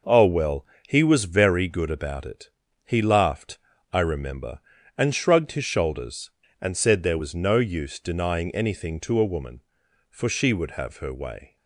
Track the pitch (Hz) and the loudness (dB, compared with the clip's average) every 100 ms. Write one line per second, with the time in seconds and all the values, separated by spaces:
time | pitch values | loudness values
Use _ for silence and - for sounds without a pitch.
0 | - 120 101 85 78 71 _ _ _ 139 | 4 6 6 4 0 -4 _ _ _ 2
1 | 156 147 95 95 101 87 92 87 80 76 | 4 4 4 4 4 4 0 -2 -4 -4
2 | 73 69 67 - - _ _ _ _ 117 | -6 -8 -10 -14 -20 _ _ _ _ 0
3 | 107 104 87 69 - - _ _ _ 92 | 4 4 4 0 -14 -20 _ _ _ 0
4 | 85 73 69 67 62 62 _ _ _ - | 0 -2 -6 -8 -12 -14 _ _ _ -2
5 | 143 135 - 170 156 147 135 - 82 76 | 0 0 4 4 2 -8 -4 0 0 -2
6 | 58 - - _ _ _ 95 90 117 101 | -10 -12 -16 _ _ _ -6 0 2 4
7 | 87 82 76 85 95 113 113 85 69 - | 2 -2 -4 -2 0 2 0 -4 -6 -8
8 | - 85 87 85 85 98 110 92 85 80 | -6 -4 -2 -2 -4 -2 -4 -4 -8 -8
9 | - 117 107 85 64 62 _ _ _ _ | -2 0 0 -2 -8 -16 _ _ _ _
10 | _ - 120 - 135 98 78 - 62 - | _ -6 -4 0 0 0 -4 -6 -10 -8
11 | 69 65 67 50 - _ | -10 -8 -10 -12 -18 _